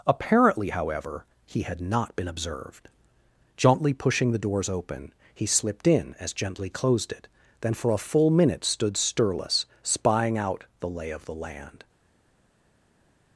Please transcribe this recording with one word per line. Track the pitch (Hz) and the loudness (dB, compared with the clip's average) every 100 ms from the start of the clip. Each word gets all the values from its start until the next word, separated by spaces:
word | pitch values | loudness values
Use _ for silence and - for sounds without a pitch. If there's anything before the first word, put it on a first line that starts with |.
| - | 2
Apparently, | - - 226 247 107 95 | 0 4 6 6 4 -4
however, | 87 80 73 69 73 _ _ | -4 -4 -4 -8 -12 _ _
he | _ 117 | _ -6
had | 95 85 | -4 -6
not | 90 117 110 - | -2 -2 -2 -6
been | 90 | -8
observed. | 82 82 71 - - - _ _ _ _ _ _ - | -6 -8 -8 -12 -20 -20 _ _ _ _ _ _ 4
Gently | 131 131 151 | 4 4 0
pushing | 131 135 - 123 | 0 0 2 2
the | 113 | 2
doors | 104 98 95 | 0 -2 -2
open, | 92 - 69 71 _ _ | -4 -6 -12 -12 _ _
he | - 107 | -8 -2
slipped | - 107 101 170 | 0 -2 0 4
in, | 143 78 - | 4 0 -10
as | 90 | -8
gently | - 98 92 95 | -6 -6 -6 -10
closed | - 131 117 - | -2 2 2 0
it, | - - _ _ _ | -10 -14 _ _ _
then | 113 | -4
for | 113 120 | 0 0
a | 104 | 0
full | - 156 156 | 2 4 4
minute | 160 160 76 | 6 4 2
stood | - - 107 98 | -4 -2 -2 -2
stirless, | - - 107 82 - - - _ | -2 0 0 0 -2 -4 -4 _
spying | - - 113 110 117 110 | -6 0 2 2 0 0
out | 101 92 - _ | -2 -4 -10 _
the | 87 | -8
lay | 87 82 | -6 -8
of | 76 | -8
the | - | -10
land. | 80 82 71 71 - - _ _ _ _ _ _ _ _ _ _ _ _ _ _ | -10 -10 -12 -16 -20 -20 _ _ _ _ _ _ _ _ _ _ _ _ _ _